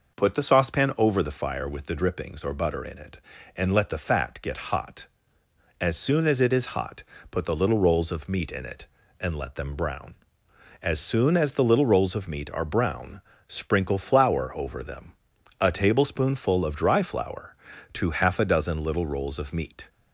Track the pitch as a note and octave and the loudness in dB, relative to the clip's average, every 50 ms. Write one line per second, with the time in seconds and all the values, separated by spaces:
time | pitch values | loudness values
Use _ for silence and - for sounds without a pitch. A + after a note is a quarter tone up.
0 | _ _ _ - G2+ G2+ - - C#3 - C3+ C3+ C3+ - - C#3+ C#3 C3+ - - | _ _ _ 0 0 0 0 -2 2 4 4 4 4 2 0 0 0 0 2 2
1 | A2 A2 G2 G2 D#2+ D2+ - - - C#2 C2 C#2 C2+ C#2 C#2+ C#2+ C#2+ - E2 D2+ | 2 4 4 2 0 -2 -4 -6 -6 -6 -4 -6 -6 -6 -8 -8 -6 -6 -4 -2
2 | F#2 F2+ - - - - - - - C#2+ C#2+ C#2+ E2+ D#2 D2 C2+ - C#2+ - - | -2 -2 -2 -4 -10 -10 -12 -8 -6 -6 -4 -2 -2 -4 -4 -6 -10 -10 -14 -14
3 | D2+ - - - _ - - - - - _ - F#2 F#2 F#2+ G#2 G2 - D#2+ D2+ | -16 -18 -20 -20 _ -20 -20 -20 -20 -16 _ -2 0 2 4 2 2 2 -4 -6
4 | - - B2+ F2+ B1 - - - - - C2 - - - - B1 - - - - | 0 0 0 0 0 -4 -8 -8 -8 -8 -8 -8 -4 -2 -2 -2 -2 -6 -14 -18
5 | - _ _ _ _ _ _ _ _ _ _ _ _ _ _ _ F2+ F2 E2 - | -18 _ _ _ _ _ _ _ _ _ _ _ _ _ _ _ -2 -2 -2 -2
6 | - - C#3 D#3+ D#3+ D#3 C#3+ B2+ B2+ B2 B2+ B2+ B2 - - - A1+ - - - | 0 0 2 2 2 2 4 4 4 4 4 0 -2 -2 -6 -6 -6 -6 -10 -18
7 | - _ - - - - - F#2+ E2 - D#2+ D#2 F#2 G2 A2+ G#2+ F#2+ F2 E2 E2 | -20 _ -20 -20 -20 -6 -6 -4 -2 -2 0 2 2 2 4 4 4 4 4 4
8 | E2+ E2 F2+ D#2 - - F#2+ F#2 E2+ - - C2 B1+ A#1 - - - _ _ _ | 0 -2 -4 -8 -6 -6 -4 -4 -4 -6 -8 -10 -10 -10 -12 -14 -16 _ _ _
9 | _ _ _ _ - F2+ E2 D2+ C2+ C2 - - C#2+ C#2+ C#2+ C#2+ E2 D2+ C2+ - | _ _ _ _ -4 -4 -4 -4 -6 -8 -8 -8 -8 -8 -4 -4 -4 -4 -4 -8
10 | - - - _ _ _ _ _ _ _ _ _ - - - - - F2 D#2+ - | -12 -18 -20 _ _ _ _ _ _ _ _ _ -20 -20 -20 -6 -4 -2 -2 0
11 | - - - A2+ A#2+ D3 F3 F3 D#3 C#3 - - B2+ A2+ A2+ B2+ D3 A#2+ G#2 F#2 | 0 2 2 4 4 4 4 4 2 2 2 2 6 6 6 6 6 6 6 6
12 | G2 F2+ - G#2 F#2+ - D2+ C#2+ C#2+ - - D#2 E2 D2+ F2 A2+ B2 F#2 B1+ A#1+ | 6 2 0 -4 -4 -4 -6 -6 -6 -6 -4 -6 -4 0 0 0 0 0 -2 -6
13 | B1 - - - _ _ _ _ _ _ - - - _ G#2+ G2 F#2+ - G2+ F#2+ | -12 -14 -16 -18 _ _ _ _ _ _ -10 -10 -2 _ 2 2 2 2 0 -2
14 | - - C3 C3+ C3+ A#2 E2+ C2+ C2 C2 - D#2+ C#2 C2+ C2 C2 B1 - B1 B1+ | 0 4 4 4 6 4 2 0 -2 -4 -6 -8 -8 -6 -8 -10 -10 -10 -12 -14
15 | - - - _ _ _ _ _ _ - _ _ G2 F#2 E2+ - G2+ G2+ A2+ C3 | -16 -20 -20 _ _ _ _ _ _ -20 _ _ 0 0 2 4 2 4 4 4
16 | C#3+ - - - C3 C3+ C3+ C3 - G2+ F#2 F#2 F2 D#2 D2+ - D#2+ F#2+ C3 G#3 | 2 0 0 -2 0 0 0 -2 0 2 2 2 2 -2 -2 0 2 2 4 2
17 | F#3 - - B1+ A1+ - - - - - _ _ _ - - - - _ - - | 0 -2 -4 -6 -6 -6 -10 -12 -14 -18 _ _ _ -20 -20 -20 -20 _ -6 -4
18 | - E2+ D#2+ - F#2+ F#2 F#2 - A2 F2+ F2+ D#2+ D#2 F2 D#2+ D#2 D2+ D#2+ D#2 F2 | -2 -2 0 2 2 2 2 2 2 2 2 2 2 -2 -4 -2 -2 -2 -2 -2
19 | E2+ D2+ C#2+ C#2 C#2 C#2+ C#2 D2+ D2 C#2+ - E2 D2+ - _ - - - _ _ | -2 -2 -2 -4 -4 -4 -4 -6 -8 -6 -4 -6 -6 -6 _ -18 -18 -18 _ _
20 | _ _ | _ _